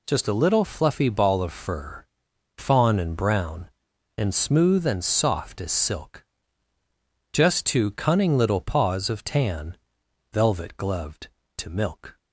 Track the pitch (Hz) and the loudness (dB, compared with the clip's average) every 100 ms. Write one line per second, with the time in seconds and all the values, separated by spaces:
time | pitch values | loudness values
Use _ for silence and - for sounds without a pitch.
0 | - 139 - 104 170 220 196 - 156 - | -2 -2 0 2 4 2 0 0 0 2
1 | 135 104 101 95 87 - - 80 78 - | 0 4 2 2 -2 -6 -6 -6 -8 -16
2 | _ _ _ _ _ - - 131 117 104 | _ _ _ _ _ -14 2 4 4 2
3 | 85 80 98 107 82 82 87 _ _ _ | 0 -2 0 0 -2 -8 -14 _ _ _
4 | _ - 104 - - 147 175 190 165 95 | _ -4 -2 -2 2 4 4 2 0 -2
5 | - - 147 80 - - 85 - - 82 | -2 0 0 -2 -6 -12 -6 -2 -2 -4
6 | 71 - _ _ _ _ _ _ _ _ | -8 -20 _ _ _ _ _ _ _ _
7 | _ _ _ - 170 - - 131 104 - | _ _ _ 2 2 2 -2 0 0 0
8 | - 180 190 139 113 95 - 147 98 95 | 0 2 2 2 2 0 0 0 0 0
9 | 98 90 - 147 120 80 78 - _ _ | -4 -6 -2 0 0 -4 -8 -12 _ _
10 | _ _ _ 107 113 87 82 - 98 92 | _ _ _ 0 2 0 -6 -6 -4 -4
11 | 78 - - _ _ - 80 87 101 - | -6 -12 -20 _ _ -14 -8 -4 -4 -4
12 | - _ _ | -20 _ _